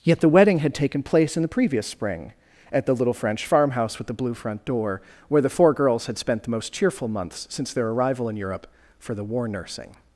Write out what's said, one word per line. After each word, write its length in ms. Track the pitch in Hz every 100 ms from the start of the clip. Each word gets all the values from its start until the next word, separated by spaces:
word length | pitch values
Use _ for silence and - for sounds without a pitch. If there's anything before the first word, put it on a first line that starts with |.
Yet 160 | - 160
the 100 | 160
wedding 300 | 170 208 170
had 140 | 143
taken 300 | - 139 143
place 320 | 135 165 156
in 80 | 170
the 40 | 160
previous 400 | - 240 123 -
spring 460 | - 104 82 65 _ _ _ -
at 140 | 135
the 100 | 131
little 180 | 123 123
French 320 | 117 107 113
"Farmhouse 520 | - 156 143 127 113 -
with 100 | 117
the 60 |
Blue 200 | 117 127
Front 320 | 117 117 107
Door," 360 | - 120 107 95 - - _
where 140 | 147
the 80 | 131
four 240 | - 170
girls 340 | 135 139 117 -
had 100 | 117
spent 260 | - 113
the 80 | 120
most 220 | 113 -
cheerful 340 | - 190 - 120
months 400 | 107 87 - -
since 240 | - 131
their 160 | 131 113
arrival 400 | 117 131 127 117
in 60 |
Europe 320 | 107 95 92 - _ _ _
for 160 | -
the 100 | 104
war 240 | 104 120 120
nursing. 480 | 98 80 - - - _